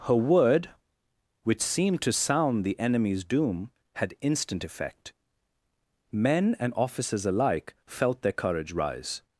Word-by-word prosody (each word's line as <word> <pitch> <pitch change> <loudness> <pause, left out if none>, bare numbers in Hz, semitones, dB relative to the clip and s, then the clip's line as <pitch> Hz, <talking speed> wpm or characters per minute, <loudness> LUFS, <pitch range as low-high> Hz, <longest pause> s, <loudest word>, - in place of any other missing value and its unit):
Her 125 - +4
word, 165 +7 +5 0.7
which 110 -1 0
seemed 180 -1 +2
to 125 - +1
sound 140 -4 +2
the 100 +1 -3
enemy's 115 -5 +1
doom, 105 - -1 0.3
had - - -4
instant 145 - -1
effect. - - -9 1.0
Men 160 - +2
and 120 0 -1
officers 125 -5 -2
alike 95 - 0
felt 125 0 -1
their 100 - 0
courage 85 -2 -3
rise. 75 -3 -4
120 Hz, 130 wpm, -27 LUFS, 100-145 Hz, 1.0 s, word